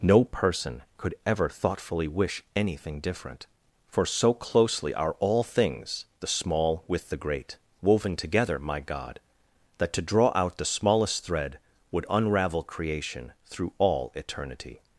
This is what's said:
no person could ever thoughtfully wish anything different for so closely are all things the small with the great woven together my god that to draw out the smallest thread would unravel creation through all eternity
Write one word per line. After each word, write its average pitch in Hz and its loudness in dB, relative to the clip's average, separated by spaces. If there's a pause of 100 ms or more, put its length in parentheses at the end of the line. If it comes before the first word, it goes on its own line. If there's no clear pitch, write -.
no 98 8
person 85 -2 (160)
could - -4 (140)
ever 95 2
thoughtfully 85 -2
wish 85 -2 (120)
anything 80 -4
different 85 -8 (420)
for - 0
so 113 2
closely - 2
are 80 0
all 110 2
things - -2 (160)
the - -6
small 80 0
with 87 -4
the 78 -4
great 71 -6 (240)
woven 101 4
together 85 0
my 73 -6
god 69 -8 (580)
that 85 0
to 95 -2
draw 107 4
out 90 0
the 80 -4
smallest 107 2
thread 73 -4 (320)
would 85 -2
unravel 95 2
creation 76 -6 (160)
through - -4
all 76 2
eternity - -10 (160)